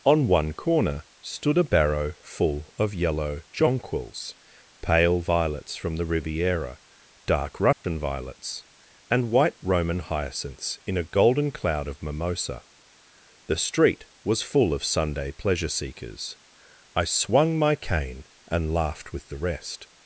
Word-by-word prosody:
On 145 +1 +6
one 75 -8 +3
corner 75 - +1 0.2
stood 150 +4 0
a - - +6
barrow 75 - +2
full 75 +1 -2
of 105 -1 0
yellow 75 -4 -2
jonquils, 125 -6 -1 0.5
pale 85 +2 +4
violets 85 -3 -1
from 80 -1 -4
the 85 0 -2
Riviera, 80 -2 -1 0.5
dark - - 0
Russian 85 -3 +2
violets, 70 -3 -6 0.5
and 125 -1 +3
white 135 +8 +5
Roman 90 -2 +1
hyacinths 70 -5 -4
in 95 - -1
a 90 - 0
golden 125 - +4
cloud 75 - -2
of 70 0 -9
mimosa. 80 +4 -4 0.8
The - - -1
street - - +3 0.2
was - - +1
full - - +3
of - - -3
Sunday 75 -3 0
pleasure - - -1
seekers. - - -5 0.6
I - - +3
swung 155 +9 +4
my 150 0 +5
cane 65 - -4 0.2
and 80 -1 -1
laughed 80 -3 -2
with - - -9
the 70 - -9
rest. 85 0 -5
85 Hz, 135 wpm, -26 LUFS, 75-100 Hz, 0.8 s, On